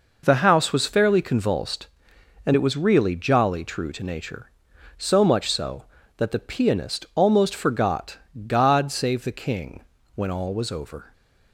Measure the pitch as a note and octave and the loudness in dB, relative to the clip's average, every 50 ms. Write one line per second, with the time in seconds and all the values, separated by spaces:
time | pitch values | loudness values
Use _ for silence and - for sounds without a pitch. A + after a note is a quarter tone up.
0 | _ _ _ _ - - C#3 B2+ E3 G3+ F3 D#3+ D3+ - - C#3 - - - G3+ | _ _ _ _ 2 2 2 4 4 4 4 4 2 0 -2 -2 -2 0 2 2
1 | G#3 G#3 G3+ F#3 - - C3+ A2+ G2 G#2 F#2 C#2 - - - - - - _ _ | 2 4 2 0 0 0 -2 0 0 0 -2 -2 -2 -6 -10 -12 -12 -20 _ _
2 | _ _ _ - _ _ _ - - D3 C#3 C#3 B2+ C3+ C3 C#3+ D#3+ G#3+ G#3+ D3+ | _ _ _ -20 _ _ _ -6 0 2 2 4 2 0 -2 0 2 4 4 4
3 | G#2+ F#2+ F2 E2+ - A#2 C3+ B2 A2+ G2 F2+ E2 E2 - - - E2+ D2+ C#2 - | 4 2 -2 -2 0 2 4 4 4 2 0 -4 -8 -8 -8 -6 -6 -6 -6 -8
4 | F#2+ F2+ F2 D#2 - - - - - _ _ _ _ _ _ _ - - - - | -8 -6 -6 -8 -10 -12 -16 -16 -18 _ _ _ _ _ _ _ -20 -20 -16 -10
5 | - - F#3 G3 G#3 F#3 B2 G2+ - - - - - C2 C2 C#2 - _ _ _ | -2 2 4 4 6 4 4 2 2 -2 -4 -4 -4 -8 -10 -12 -16 _ _ _
6 | _ _ _ _ A#2 A2+ - A2 - - - - B3+ A3 B2+ F2+ C2 B1+ - - | _ _ _ _ -4 -2 -2 -6 -6 -8 -4 0 0 2 2 0 -2 -6 -10 -10
7 | - _ _ D#3+ F3+ G#3+ G#3+ G3+ G3 F#3+ - - - D#3+ A#2+ G#2 A2+ G2 E2 - | -12 _ _ 2 2 4 4 4 2 0 -2 -2 -2 -2 0 2 0 0 0 -4
8 | - - - - - _ _ A#2 G2+ A#2 A#2+ A#2 B2+ C3+ C#3+ C#3 C#3+ C#3 - - | -8 -12 -20 -20 -20 _ _ -16 -8 0 2 4 4 6 4 2 0 -2 -6 -4
9 | - B2 B2+ A#2+ - G2+ - - - - A#2 F#2+ D2+ - - - _ _ _ _ | -2 -2 -2 -2 -4 -8 -10 -6 -6 -4 -4 -4 -6 -10 -14 -18 _ _ _ _
10 | _ _ _ - G2+ F#2+ F2+ F#2 F#2 F#2 G2 G#2+ A#2+ - G2+ D#2+ C#2+ - D#2 D2 | _ _ _ -6 -4 -4 -2 -4 -4 -4 -4 -4 -6 -6 -6 -8 -10 -10 -14 -16
11 | - - _ _ _ _ _ _ _ _ | -18 -18 _ _ _ _ _ _ _ _